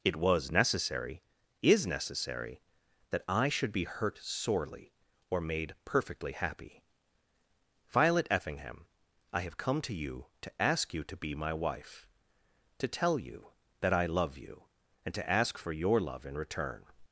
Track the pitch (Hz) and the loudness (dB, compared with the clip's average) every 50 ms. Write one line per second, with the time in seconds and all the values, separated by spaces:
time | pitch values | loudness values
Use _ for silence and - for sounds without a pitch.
0 | _ 95 80 78 82 92 90 82 69 67 73 95 117 - - 90 - - 71 62 | _ 0 0 4 4 6 6 4 2 2 4 4 4 4 2 -2 -2 -2 -4 -4
1 | 62 62 71 - _ _ _ _ _ _ _ _ - 139 214 214 147 92 76 71 | -4 -6 -10 -12 _ _ _ _ _ _ _ _ 6 6 6 6 6 -2 -2 -4
2 | - - 69 - - - 64 60 58 57 64 - _ _ _ _ _ _ _ _ | -4 -6 -6 -6 -4 -4 -4 -6 -6 -8 -10 -14 _ _ _ _ _ _ _ _
3 | _ _ - 85 - - 92 107 127 143 - - 135 110 104 98 85 - - - | _ _ -4 -4 0 0 2 2 2 2 0 0 -2 0 0 -2 -2 -2 -4 -2
4 | 113 101 - - - - - - - 123 107 87 - 76 - - - - _ _ | -2 -2 -2 -4 -8 -8 -6 -4 0 2 2 2 2 -2 -6 -14 -16 -18 _ _
5 | _ _ _ _ _ _ 92 90 82 80 80 80 80 76 - _ _ - - 139 | _ _ _ _ _ _ -2 -2 0 0 -2 -2 -4 -6 -10 _ _ 2 2 2
6 | - - 87 _ - 73 69 - 90 78 - - - - - - _ _ _ _ | 2 0 -8 _ -6 -6 -4 -2 -4 -4 -4 -6 -14 -16 -16 -20 _ _ _ _
7 | _ _ _ _ _ _ _ _ _ _ _ _ _ _ _ _ _ _ - 123 | _ _ _ _ _ _ _ _ _ _ _ _ _ _ _ _ _ _ 4 6
8 | 147 165 170 170 160 - 101 92 - - 73 71 69 60 - - - _ _ _ | 6 6 6 4 4 4 2 2 2 -2 -8 -6 -8 -12 -12 -14 -18 _ _ _
9 | _ _ _ _ _ _ - 90 90 87 - - - 131 135 156 151 - 107 82 | _ _ _ _ _ _ -4 -4 -4 -4 -8 -4 0 0 0 0 -2 -4 -4 -4
10 | 76 67 64 64 65 _ _ _ - - - - 98 131 165 165 - - - 87 | -4 -4 -6 -8 -12 _ _ _ -14 -14 -2 0 2 2 2 0 -2 -4 -4 -6
11 | - - 98 87 - 76 71 73 78 78 80 80 82 78 67 - - - - - | -6 -6 -8 -6 -6 -6 -4 -2 -2 -2 -2 0 0 -2 -2 -4 -10 -16 -20 -20
12 | - - _ _ _ _ _ _ _ _ _ _ _ _ _ _ - 123 - - | -20 -20 _ _ _ _ _ _ _ _ _ _ _ _ _ _ -4 -4 -2 0
13 | 170 175 165 127 82 64 - - - - _ _ _ _ _ _ - 92 92 87 | 2 2 2 0 -2 -6 -12 -14 -16 -20 _ _ _ _ _ _ 2 4 4 4
14 | 87 82 82 90 87 78 69 67 57 - - - - _ _ _ _ _ _ _ | 2 2 2 2 2 2 -2 -10 -14 -14 -14 -16 -18 _ _ _ _ _ _ _
15 | _ 92 87 104 85 82 92 107 117 - - - - 87 80 78 82 98 113 113 | _ -6 -6 -6 -2 2 2 2 2 0 -2 -6 -6 -6 -4 0 2 2 4 2
16 | 90 69 64 67 67 69 69 73 78 - - - 76 65 58 50 50 - - - | 2 0 -6 -8 -10 -8 -6 -6 -6 -6 -4 -4 -4 -4 -4 -10 -14 -20 -20 -20
17 | - - | -20 -20